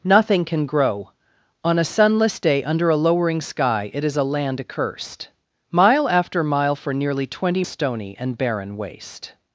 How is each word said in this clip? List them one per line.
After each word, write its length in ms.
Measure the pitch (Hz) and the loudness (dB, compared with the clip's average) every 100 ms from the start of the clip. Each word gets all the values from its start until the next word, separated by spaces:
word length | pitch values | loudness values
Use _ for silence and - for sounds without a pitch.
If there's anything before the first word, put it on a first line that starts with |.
Nothing 420 | 185 196 220 190 | 6 6 6 0
can 200 | 165 156 | 2 -2
grow. 460 | 147 151 131 101 98 _ _ _ _ _ | 0 2 2 0 -10 _ _ _ _ _
On 140 | 165 170 | 0 0
a 80 | |
sunless 540 | 165 - 214 220 220 - | 0 4 4 4 0 0
day 240 | 160 139 | 0 2
under 260 | 139 160 170 | 0 0 2
a 60 | |
lowering 440 | 151 160 175 170 160 | 2 2 2 0 -2
sky 520 | - - 131 110 104 | -6 -2 0 0 -4
it 100 | 143 | -4
is 140 | 147 143 | -2 -2
a 60 | |
land 360 | 139 147 139 131 | -2 -2 -2 -4
accursed. 720 | 127 - 120 - - - - _ _ _ _ | -8 -4 -6 -6 -14 -14 -20 _ _ _ _
Mile 400 | 170 196 285 277 | 4 4 4 2
after 340 | 175 175 180 | 0 0 -2
mile 320 | 151 143 143 | 0 0 0
for 180 | 143 - | -2 -4
nearly 340 | 135 143 139 135 | -4 -2 -2 -6
twenty 360 | - 185 185 | -4 -2 -2
stony 560 | 180 - 139 117 98 98 | -4 -4 -4 -2 -8 -6
and 200 | 127 120 | -6 -2
barren 400 | 127 107 98 101 | -2 -2 -6 -8
waste. 540 | 98 - - - - _ _ | -8 -10 -18 -18 -20 _ _